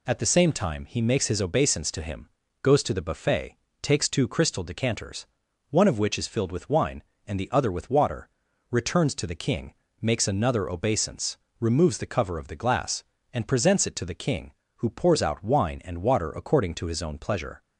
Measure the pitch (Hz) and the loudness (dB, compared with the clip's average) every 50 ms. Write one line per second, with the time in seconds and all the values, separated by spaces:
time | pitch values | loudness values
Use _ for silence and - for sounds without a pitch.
0 | _ - 120 - 117 - - 175 180 170 - - 101 85 76 71 71 - - 120 | _ -4 -4 -2 0 2 4 6 4 4 2 0 -4 -4 -4 -6 -10 -6 -2 0
1 | 113 113 127 143 - - 113 101 101 85 85 123 147 143 - 85 78 - - - | 2 2 2 2 2 0 0 0 0 0 2 2 2 2 0 -2 -4 -6 -6 -6
2 | 78 80 67 58 - _ _ _ _ _ _ _ - 131 143 143 - - 107 92 | -8 -8 -8 -10 -12 _ _ _ _ _ _ _ 4 4 4 4 4 0 -2 -2
3 | 82 82 76 - - 151 131 80 65 62 - _ _ _ _ _ - - 143 147 | -2 -4 -8 -2 0 0 0 0 -2 -8 -16 _ _ _ _ _ 0 0 2 2
4 | - - - 139 127 117 - - 165 - - - 87 - 85 - - 127 104 - | 2 0 0 0 0 0 2 0 0 0 0 -4 -8 -8 -6 -4 -2 -2 -2 -4
5 | - - - - - _ _ _ _ _ _ _ _ _ 135 160 208 202 135 104 | -8 -12 -14 -14 -16 _ _ _ _ _ _ _ _ _ 4 4 4 4 4 2
6 | 107 104 - - - - - 117 98 85 90 87 - - 131 156 123 76 67 71 | 0 0 0 -2 -6 -4 -2 -4 -4 -2 -4 -8 -4 0 0 0 0 0 -4 -10
7 | _ _ _ _ _ - 104 92 95 - - 139 135 107 90 85 - - 120 147 | _ _ _ _ _ -6 -4 -4 -4 0 0 0 0 0 -2 -4 -4 0 2 2
8 | 135 92 78 64 - _ _ _ _ _ _ _ _ _ 120 120 117 - - 180 | 2 2 -2 -8 -12 _ _ _ _ _ _ _ _ _ -2 -2 -2 2 2 2
9 | 165 139 - - - 85 87 - - - 117 76 64 62 _ _ _ _ _ _ | 2 2 0 -2 -6 -6 -8 -6 -4 -4 -4 -4 -6 -12 _ _ _ _ _ _
10 | 110 113 117 - - - 98 98 113 131 123 107 90 - 90 82 - 107 110 101 | 0 0 2 2 0 0 0 2 2 2 2 0 -2 -2 -4 -2 -2 -2 0 0
11 | - 73 - - - - - _ _ _ _ _ 117 113 117 139 180 160 107 - | -2 -4 -6 -8 -8 -8 -8 _ _ _ _ _ 0 2 4 6 4 4 2 -2
12 | - - - - 110 92 87 80 71 - 80 73 - 120 123 85 - - - - | -8 -2 0 -2 0 0 -4 -6 -6 -10 -10 -4 0 0 0 0 -2 -4 -8 -8
13 | _ _ _ _ _ _ - 123 107 - 135 123 110 180 202 185 - 92 - - | _ _ _ _ _ _ -6 -6 -2 0 0 4 4 4 4 4 0 -4 -4 -6
14 | - 87 85 _ - - 123 78 67 67 _ _ _ _ _ _ - 113 - - | -8 -8 -8 _ -4 -4 -4 -4 -6 -12 _ _ _ _ _ _ -4 -4 -2 2
15 | - 180 165 143 101 80 73 - 90 104 135 143 104 80 71 69 - - 87 85 | 4 4 4 4 2 0 -2 -2 -2 0 2 2 2 0 -2 -8 -8 -8 -8 -2
16 | 92 120 131 110 85 76 - 87 - - - 143 104 85 82 - 95 85 82 80 | 0 2 2 2 0 -2 -6 -8 -2 2 2 2 2 0 -4 -6 -6 -6 -4 -4
17 | 87 78 76 76 - - 107 87 76 65 - - _ _ _ | -6 -6 -8 -8 -4 -4 -4 -4 -4 -10 -14 -16 _ _ _